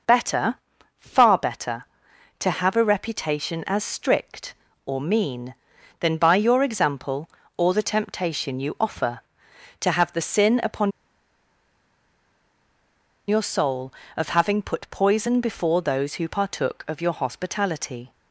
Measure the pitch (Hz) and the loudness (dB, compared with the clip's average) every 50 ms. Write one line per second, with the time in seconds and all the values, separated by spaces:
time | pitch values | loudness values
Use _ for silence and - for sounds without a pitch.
0 | _ - 233 247 - - - 123 131 208 254 _ _ _ _ _ - _ _ _ | _ 4 4 4 4 -2 -2 0 0 0 -2 _ _ _ _ _ -20 _ _ _
1 | _ - - - 247 226 196 - - 123 117 _ - 123 117 120 - _ _ _ | _ -2 4 6 8 8 6 4 2 -4 -4 _ -6 -6 -6 -6 -10 _ _ _
2 | _ _ _ _ - _ _ _ - 190 165 - 180 190 190 226 233 214 202 185 | _ _ _ _ -20 _ _ _ -2 -2 -2 2 0 2 2 2 2 2 2 0
3 | - 233 214 - - 156 151 151 - - 170 165 156 - 190 208 - - - - | -2 -8 -8 -6 -4 -2 -4 -2 -4 -6 -6 -6 -2 -2 -2 -2 -2 -4 -10 -4
4 | - 277 214 - - _ - - - - - _ _ _ _ _ _ - 135 135 | 2 2 2 2 0 _ -18 -16 -16 -16 -18 _ _ _ _ _ _ -6 -4 -4
5 | 139 165 208 226 196 143 123 120 123 127 127 _ _ _ _ _ - - _ _ | 0 0 0 0 0 -2 -4 -8 -10 -12 -14 _ _ _ _ _ -20 -20 _ _
6 | - 160 160 151 170 165 175 202 214 233 247 254 277 262 226 - 175 147 143 135 | -2 -2 2 4 4 4 4 4 4 2 2 2 2 0 0 0 0 0 0 -4
7 | - 143 135 143 160 _ _ _ _ _ _ - 175 180 180 208 208 - - 214 | -6 -6 -6 -6 -6 _ _ _ _ _ _ 0 2 2 2 2 -2 0 -2 -2
8 | - - - - 185 170 156 - - 139 131 131 135 147 - _ 131 131 - - | -2 -4 -6 -4 -4 -4 -4 -4 -6 -4 -4 -4 -4 -4 -2 _ -4 -4 -2 -2
9 | 135 120 123 - _ _ _ _ _ _ - - - - - _ - 185 156 175 | -4 -4 -4 -6 _ _ _ _ _ _ -20 -20 -20 -20 -14 _ -2 -2 2 2
10 | 175 - - 170 - - - 214 202 214 240 254 - 208 - - 208 202 - _ | 0 0 0 -6 -4 0 2 2 4 4 4 2 0 -4 -2 0 -2 -2 -2 _
11 | _ _ _ _ _ _ _ _ _ _ _ _ _ _ _ _ _ _ _ _ | _ _ _ _ _ _ _ _ _ _ _ _ _ _ _ _ _ _ _ _
12 | _ _ _ _ _ _ _ _ _ _ _ _ _ _ _ _ _ _ _ _ | _ _ _ _ _ _ _ _ _ _ _ _ _ _ _ _ _ _ _ _
13 | _ _ _ _ _ - 208 220 208 - - 190 156 139 131 127 127 131 - - | _ _ _ _ _ 0 0 0 0 0 0 0 0 0 0 -4 -6 -10 -14 -20
14 | - - - - 160 - - 170 170 - 202 208 - - - - - _ - - | -20 -10 -6 -6 -4 2 2 2 4 4 0 0 0 -4 -6 -6 -6 _ -2 2
15 | 196 196 208 220 - 247 247 247 233 233 - - - 160 165 180 165 151 135 135 | 4 4 4 2 2 0 0 2 0 -2 -2 0 0 2 2 2 0 0 0 0
16 | 139 147 - - 170 160 - 202 202 190 - - 139 127 - _ - - 156 - | -2 -4 -4 -6 -6 -4 -2 -4 -4 -4 -2 -2 -2 -2 -2 _ -8 -10 -8 -2
17 | 170 175 160 - 143 123 - _ - - - - 202 190 165 - - - 135 120 | -2 -2 -2 -2 -4 -4 -4 _ -8 -6 -2 -2 -2 -2 -2 -6 -6 -10 -10 -12
18 | 123 131 _ _ _ _ | -12 -16 _ _ _ _